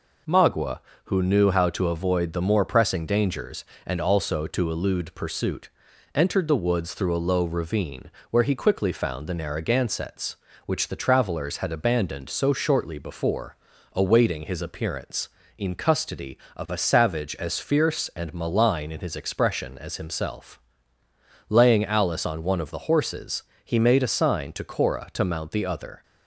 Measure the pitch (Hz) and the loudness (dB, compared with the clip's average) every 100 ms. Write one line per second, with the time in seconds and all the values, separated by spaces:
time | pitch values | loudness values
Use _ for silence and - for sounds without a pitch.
0 | _ _ - 180 160 85 71 65 _ - | _ _ 2 4 4 2 -4 -6 _ -20
1 | - 95 92 101 101 92 90 - 90 82 | -2 2 4 6 6 6 2 2 0 0
2 | 92 90 87 87 92 104 90 117 110 90 | 0 0 0 -2 2 2 4 2 2 -2
3 | 80 104 101 78 62 - - - - 87 | 0 0 0 -2 -10 -12 -16 -16 -6 -2
4 | 82 101 - 80 78 - 82 82 95 92 | 2 2 2 -2 -2 -2 -2 0 0 -2
5 | 82 - 82 - 110 73 - _ _ _ | -4 -8 -8 -4 -4 -4 -12 _ _ _
6 | _ - 180 202 156 135 87 87 85 - | _ 0 2 0 0 0 2 0 -2 -4
7 | 90 85 85 90 87 85 80 110 82 65 | -2 0 2 0 0 -2 -2 -2 -2 -8
8 | - - - 120 120 135 - 208 95 - | -16 -20 -2 0 2 2 2 2 -2 -2
9 | 73 64 78 85 76 76 80 123 120 - | -4 -4 -4 -4 -2 -4 0 0 0 -4
10 | - - - - _ - - 92 - 95 | -8 -8 -12 -12 _ -16 -6 -4 -4 -2
11 | - 131 104 82 71 - 87 80 117 120 | 2 4 2 -2 -4 -6 -6 -2 0 2
12 | 90 71 65 - 139 139 - 135 - 76 | 0 -4 -8 -2 0 0 2 0 0 -8
13 | 73 - 117 71 57 - _ _ _ 95 | -8 -2 -2 -2 -8 -16 _ _ _ 0
14 | 95 117 113 78 78 87 82 - 107 69 | 6 6 6 0 -4 -4 -6 -4 -4 -4
15 | - - - _ _ - 98 - - 151 | -8 -10 -10 _ _ -6 -6 -2 0 0
16 | - 78 69 67 - - 85 87 - 127 | -2 -8 -10 -12 -18 -12 -8 -4 2 4
17 | 117 82 76 - 85 - - 143 160 - | 4 0 -6 -6 -6 -6 0 2 2 -2
18 | - - 85 82 82 95 113 156 78 78 | -8 -6 -6 -4 0 4 2 2 -6 -8
19 | 87 - - - 113 - 65 65 76 - | -8 -8 -8 0 0 0 -10 -10 -10 -8
20 | 78 - 87 58 - - _ _ _ _ | -8 -4 -6 -6 -18 -20 _ _ _ _
21 | _ _ _ _ _ 110 123 110 95 107 | _ _ _ _ _ 6 6 6 2 0
22 | 92 82 85 80 82 92 76 78 - 160 | 0 0 -4 -4 0 0 -2 -6 0 0
23 | - - 55 - _ _ _ 117 117 135 | 0 -8 -8 -10 _ _ _ 2 6 4
24 | 127 - 156 90 71 - - - 120 65 | 2 0 0 0 -4 -8 -8 0 0 0
25 | - - 95 82 80 107 92 82 55 50 | -6 -2 0 0 -2 -2 -2 -4 -8 -14
26 | _ _ | _ _